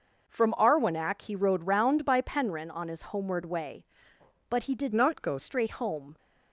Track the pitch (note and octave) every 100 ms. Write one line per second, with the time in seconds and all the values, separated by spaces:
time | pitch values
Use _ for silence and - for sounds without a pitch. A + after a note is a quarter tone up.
0 | _ _ _ - A3 - A3 D4+ A3 D#3+
1 | D#3+ G3+ - G3+ G3 F3+ E3+ G3 A#3+ D4
2 | C#4 B3+ B3+ D4 A#3+ D#3+ E3 E3 E3+ E3
3 | - G#3 F#3+ F3+ E3+ E3+ D3 A2+ _ _
4 | - _ _ _ _ A#3+ B3+ A#3 C#4 G#3+
5 | B3+ - - C#3 - C4 A3+ - A3+ D#3
6 | C#3 D#3 _ _ _